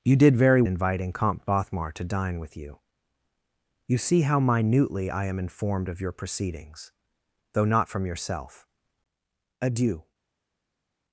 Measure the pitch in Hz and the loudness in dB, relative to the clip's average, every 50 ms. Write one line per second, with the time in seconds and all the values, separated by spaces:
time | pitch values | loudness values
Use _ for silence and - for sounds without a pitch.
0 | _ 120 135 127 143 147 131 113 131 131 131 127 120 92 92 87 95 92 92 90 | _ 4 6 8 8 6 8 6 6 6 6 6 4 2 0 0 0 -2 -2 -2
1 | 92 92 87 - 110 107 90 - _ - 101 98 95 _ - 90 80 78 - - | -4 -6 -4 -2 -2 -2 -2 -2 _ -2 -2 -2 -2 _ -6 -6 -6 -6 -8 -8
2 | 90 87 104 95 95 92 87 85 80 76 - 82 73 71 71 _ _ _ _ _ | -6 -4 -4 -4 -2 -4 -4 -6 -8 -10 -12 -14 -16 -16 -16 _ _ _ _ _
3 | _ _ _ _ _ _ _ _ _ _ _ _ _ _ _ _ _ - 127 120 | _ _ _ _ _ _ _ _ _ _ _ _ _ _ _ _ _ -2 -2 -2
4 | - - 175 180 151 135 147 143 135 127 117 113 110 110 117 139 139 - 80 98 | 0 2 2 2 4 2 2 2 2 2 2 2 2 2 4 2 2 0 -2 -6
5 | 95 90 - 95 98 95 92 95 92 87 - - 107 104 101 95 92 90 85 87 | -6 -4 -4 -4 -4 -4 -4 -4 -6 -6 -6 -6 -4 -2 -2 -2 -4 -4 -6 -6
6 | 95 90 - - 98 95 - - 101 92 80 76 76 76 78 - - - _ _ | -6 -8 -6 -8 -10 -10 -6 -6 -6 -6 -6 -8 -14 -16 -18 -20 -20 -20 _ _
7 | _ _ _ _ _ _ _ _ _ _ _ 107 107 107 110 113 95 - - 101 | _ _ _ _ _ _ _ _ _ _ _ 0 2 2 2 0 0 -2 -4 -6
8 | 95 90 85 - - - 95 76 65 - - - _ _ _ _ _ _ _ _ | -4 -4 -6 -8 -8 -8 -8 -8 -8 -14 -20 -20 _ _ _ _ _ _ _ _
9 | _ _ _ _ _ _ _ _ _ _ _ _ 127 131 120 113 123 117 92 78 | _ _ _ _ _ _ _ _ _ _ _ _ -4 -4 0 0 0 0 -2 -4
10 | - _ _ _ _ _ _ _ _ _ _ _ _ _ _ _ _ _ _ _ | -10 _ _ _ _ _ _ _ _ _ _ _ _ _ _ _ _ _ _ _
11 | _ _ | _ _